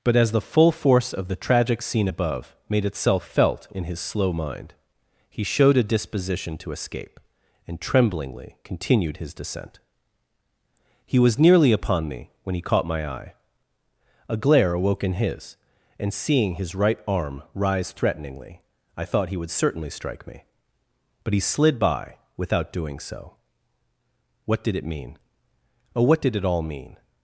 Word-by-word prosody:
But 120 -1 +3
as 115 -2 +5
the 110 -1 +1
full 160 +8 +5
force 135 -6 +3
of 95 -1 -5
the 95 - -3
tragic 120 +2 +2
scene 110 -3 0
above 95 - -4
made 105 -1 0
itself 95 -3 0
felt - - +1
in 95 -3 -6
his 85 0 -7
slow 95 +1 -1
mind, 80 -5 -7 0.6
he 105 - -5
showed 140 +6 +5
a 125 - +5
disposition 95 -6 -3
to - - -9
escape - - -9 0.5
and 85 0 -9
tremblingly 80 - 0
continued 90 - 0
his - - -9
descent. - - -10 1.3
He 125 - +2
was 125 +1 +4
nearly 165 -5 +8
upon 90 -6 0
me 60 -3 -11
when 95 -1 -4
he 85 - -4
caught - - +1
my 80 -2 -3
eye. 65 -3 -9 1.0
A 110 - -2
glare 125 - +5
awoke 100 +3 0
in 95 -1 0
his, 115 +5 -4 0.4
and 100 0 -4
seeing 115 - +1
his 95 -1 -6
right 105 +3 +2
arm 75 -7 -3
rise 95 -2 -1
threateningly, 70 -4 -5 0.3
I - - -5
thought 95 -3 -1
he 95 - -4
would 85 0 -7
certainly 80 -2 -1
strike - - -9
me. - - -17 0.8
But 110 - -4
he 100 - +3
slid 150 +6 +3
by 110 - -1 0.2
without - - -2
doing 75 -6 -6
so. - - -12 1.1
What - - -1
did - - -1
it - - -5
mean? 75 -7 -9 0.8
Oh, 120 - +3
what 160 +4 +5
did 125 -6 +1
it 100 - -4
all 90 -2 +1
mean? 75 -5 -10
95 Hz, 165 wpm, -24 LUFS, 85-115 Hz, 1.3 s, nearly